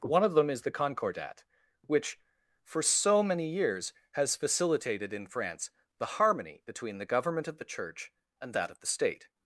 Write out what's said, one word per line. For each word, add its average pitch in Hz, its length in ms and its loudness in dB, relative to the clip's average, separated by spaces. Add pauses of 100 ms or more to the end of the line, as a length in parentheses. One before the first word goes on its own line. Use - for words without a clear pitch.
One 170 200 4
of 202 100 2
them 151 160 6
is 131 140 -4
the - 80 -4
Concordat, 113 720 -4 (400)
which 147 320 0 (460)
for - 180 -4
so 208 400 4
many 175 280 0
years 139 440 -2 (200)
has 143 220 2
facilitated 123 800 0
in 104 140 -8
France 92 420 -6 (300)
the - 180 -4
harmony 160 480 2
between 107 320 -8
the 101 80 -6
government 156 420 0
of 156 120 -12
the - 60 -10
Church - 460 -10 (300)
and 127 140 -12
that 92 160 0
of - 80 -20
the - 80 -8
State. - 420 -2 (160)